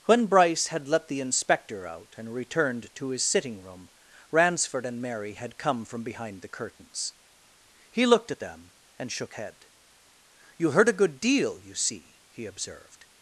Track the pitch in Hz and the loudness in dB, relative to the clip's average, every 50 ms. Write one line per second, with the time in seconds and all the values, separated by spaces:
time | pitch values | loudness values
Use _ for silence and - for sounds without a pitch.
0 | _ - 220 240 233 185 196 190 180 170 165 156 - - 160 160 139 135 156 160 | _ 6 6 6 6 6 8 8 8 8 4 0 -4 -4 -4 -6 0 2 0 0
1 | 156 - 143 135 131 131 127 - - - 170 - - - 117 98 90 85 82 85 | 2 -2 -6 -4 -2 -2 -2 -2 2 2 2 2 2 -10 -10 -10 -10 -10 -12 -12
2 | - - - - 113 113 117 127 123 - - 165 156 135 120 120 110 - _ - | -16 -16 -16 -14 -12 -8 -8 -8 -8 -4 -2 0 0 0 -2 -6 -10 -12 _ -10
3 | 135 131 131 120 - - - 202 - 131 110 95 92 95 92 92 90 - _ _ | -8 -6 -4 -2 -2 0 0 0 0 -2 -12 -12 -14 -16 -18 -18 -20 -20 _ _
4 | _ - - - - _ - 160 170 175 175 165 - - - 131 117 123 120 120 | _ -20 -20 -20 -12 _ 4 4 4 4 4 0 -2 -2 -2 -4 -4 -4 -6 -6
5 | 123 123 120 107 104 107 101 - 120 117 - - - 151 131 117 107 - 123 117 | -6 -6 -6 -6 -6 -8 -10 -10 -12 -12 -12 -4 -2 -2 -2 -2 -4 -8 -10 -8
6 | 113 120 107 - 117 110 101 92 - - - - 120 101 - - 80 - - - | -8 -8 -8 -8 -10 -10 -10 -14 -14 -14 -10 -10 -10 -10 -10 -18 -20 -14 -10 -8
7 | - - - _ _ _ _ _ _ _ _ _ _ _ _ _ - - - 220 | -8 -8 -10 _ _ _ _ _ _ _ _ _ _ _ _ _ -20 -6 0 2
8 | 254 240 240 220 226 - 139 - 107 90 82 82 85 90 _ _ _ _ _ - | 6 6 6 6 4 -4 -8 -8 -8 -12 -12 -16 -20 -20 _ _ _ _ _ -12
9 | 131 120 - - 127 - - - 107 92 82 _ - - _ _ _ _ _ _ | -10 -8 -8 -8 -8 -10 -8 -12 -12 -12 -12 _ -20 -20 _ _ _ _ _ _
10 | _ _ _ _ _ _ _ _ - - - - 165 156 127 175 220 240 220 185 | _ _ _ _ _ _ _ _ -20 -20 -4 -2 0 4 6 6 6 6 4 4
11 | 202 180 143 127 - 240 277 262 156 110 87 80 98 98 98 - - - 117 87 | 2 2 2 -2 0 2 2 2 2 0 -4 -8 -14 -14 -8 -4 -4 -4 -4 -8
12 | 76 - - _ _ _ _ - 117 98 92 - - 98 80 - - - - _ | -16 -20 -20 _ _ _ _ -12 -12 -12 -10 -10 -12 -12 -12 -18 -20 -20 -20 _
13 | - _ _ _ | -20 _ _ _